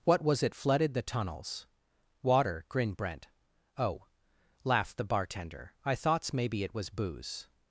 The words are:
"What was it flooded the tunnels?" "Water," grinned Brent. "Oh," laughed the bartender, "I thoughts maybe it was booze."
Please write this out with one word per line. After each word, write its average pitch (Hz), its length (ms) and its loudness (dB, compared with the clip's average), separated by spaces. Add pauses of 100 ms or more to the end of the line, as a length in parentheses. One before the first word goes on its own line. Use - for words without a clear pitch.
"What 170 180 6
was 151 200 4
it 127 140 0
flooded 143 380 2
the 120 80 0
tunnels?" - 640 -6 (560)
"Water," 127 460 2
grinned 113 280 0
Brent. 87 320 -6 (480)
"Oh," 107 300 -2 (560)
laughed 120 340 0
the 123 60 -2
bartender, 95 720 -4 (100)
"I 139 100 2
thoughts - 380 0
maybe 117 300 0
it 95 100 -4
was 104 160 -4
booze." - 580 -6 (240)